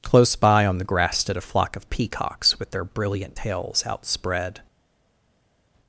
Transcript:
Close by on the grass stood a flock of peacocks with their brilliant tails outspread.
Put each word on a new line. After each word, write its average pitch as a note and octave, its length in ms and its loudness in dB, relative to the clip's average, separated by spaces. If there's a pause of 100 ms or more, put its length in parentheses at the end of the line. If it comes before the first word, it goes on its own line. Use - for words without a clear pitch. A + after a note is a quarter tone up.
Close B2 320 6
by G#2+ 300 6
on F#2+ 140 0
the F#2 40 -4
grass F2+ 360 0
stood - 180 -4
a F2+ 40 -8
flock - 340 -2
of - 160 -14
peacocks - 680 -2
with - 120 -8
their F#2+ 120 -6
brilliant G2+ 520 -6
tails - 520 -6
outspread. F2+ 760 -4 (1300)